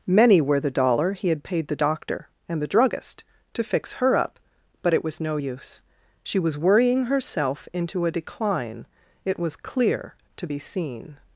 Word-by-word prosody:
Many 200 -1 +8
were 145 0 +2
the 145 0 -2
dollar 130 +8 +2
he 190 -1 -4
had 155 -3 0
paid 165 -5 -3
the 150 - -2
doctor 150 +1 -2 0.2
and 165 -3 -2
the 150 - -1
druggist 235 - +1 0.3
to 230 - -1
fix 225 - -2
her 255 0 +3
up, - - -1 0.4
but 175 - +2
it - - +3
was 160 -1 -5
no 155 -1 -2
use. 140 -3 -6 0.4
She 195 - 0
was 165 -4 0
worrying 240 - +4
herself 170 - -1
into 175 0 -2
a 170 - +1
decline, 160 - -4 0.4
it 190 -1 -1
was 165 -3 -2
clear 245 -4 -1 0.2
to 175 - -6
be 145 -3 -5
seen. 145 -3 -6
165 Hz, 180 wpm, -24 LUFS, 145-195 Hz, 0.4 s, Many